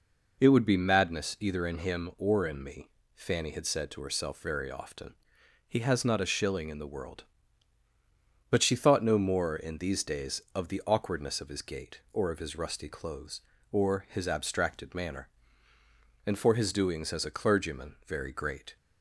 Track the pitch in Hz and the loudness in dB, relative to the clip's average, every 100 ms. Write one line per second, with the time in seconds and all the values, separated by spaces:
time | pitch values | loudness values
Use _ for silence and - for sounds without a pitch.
0 | _ _ _ _ 135 131 110 95 92 95 | _ _ _ _ 8 8 6 2 6 6
1 | 90 82 - - 101 90 85 82 90 87 | 4 0 -6 -4 -2 -2 -2 -2 -4 -4
2 | 85 - 95 104 82 71 67 - - _ | -6 -4 2 2 2 -4 -10 -12 -16 _
3 | _ _ - 87 78 82 78 - 73 - | _ _ -4 -2 -2 -6 -4 -4 -4 -8
4 | 69 - 73 - 82 73 67 67 - - | -6 -4 -4 -6 -6 -4 -4 -8 -12 -14
5 | - - _ _ _ _ _ 123 120 123 | -16 -18 _ _ _ _ _ -2 2 2
6 | 120 107 92 - 101 95 78 76 73 71 | 2 2 0 0 0 0 -4 -8 -8 -8
7 | 65 - - _ _ _ _ _ _ _ | -10 -14 -20 _ _ _ _ _ _ _
8 | _ _ _ _ _ 120 - 123 147 139 | _ _ _ _ _ 2 4 4 6 6
9 | 113 107 95 92 85 78 80 78 92 95 | 6 4 4 2 0 -2 -6 -4 -2 -2
10 | - 73 67 - - 98 85 95 - 107 | -2 -4 -4 -8 -6 -8 -4 -6 2 0
11 | - 82 71 - 69 71 - 67 67 - | 0 -6 -4 -6 -8 -10 -8 -10 -10 -18
12 | _ - 90 82 78 80 82 - 76 - | _ -2 -2 -2 -8 -6 -6 -6 -10 -10
13 | 85 69 71 - _ _ _ 104 98 98 | -10 -10 -12 -16 _ _ _ 2 2 0
14 | - 104 87 76 - - 85 - - 90 | -2 -6 -2 -2 -2 0 -2 -2 -10 -6
15 | 87 69 - _ _ _ _ _ _ _ | -6 -8 -14 _ _ _ _ _ _ _
16 | _ _ - 104 120 113 101 95 95 80 | _ _ -6 2 4 4 2 2 2 0
17 | 78 82 90 - 110 101 85 69 71 - | -4 -4 -6 -2 2 2 2 -8 -12 -16
18 | - 73 67 - 80 67 - - _ _ | -8 -6 -6 -6 -6 -6 -14 -20 _ _